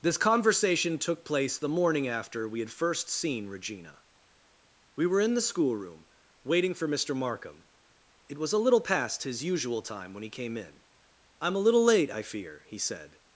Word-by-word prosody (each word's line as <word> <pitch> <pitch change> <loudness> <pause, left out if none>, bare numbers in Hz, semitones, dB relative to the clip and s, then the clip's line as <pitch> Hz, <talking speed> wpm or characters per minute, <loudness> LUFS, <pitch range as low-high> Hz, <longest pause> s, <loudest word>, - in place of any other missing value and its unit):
This 170 0 +3
conversation 210 -7 +4
took 170 +2 -2
place 135 -4 -1
the 150 - -3
morning 160 -4 +2
after 115 -1 -5
we 115 +1 -7
had 110 -1 -5
first 170 +4 -1
seen 130 -12 -2
Regina. 95 -5 -11 1.0
We - - +1
were 190 +3 +3
in 225 +3 +2
the 240 -1 +2
schoolroom, 105 - -2 0.4
waiting 175 +6 +2
for 165 -2 -4
Mister 145 -1 -1
Markham. 130 -3 -6 0.6
It 145 +1 -12
was 155 0 -2
a 215 - +3
little 240 +1 +5
past 190 -1 0
his 130 -1 -5
usual 125 -11 -2
time 95 -3 -10
when 105 - -11
he 110 - -10
came 115 0 -8
in. 105 -5 -13 0.6
"I'm 175 +1 -1
a 195 - 0
little 230 +3 +6
late, 230 -11 +6
I 110 0 -6
fear," 95 -8 -11
he - - -13
said. - - -5
145 Hz, 185 wpm, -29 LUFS, 110-180 Hz, 1.0 s, little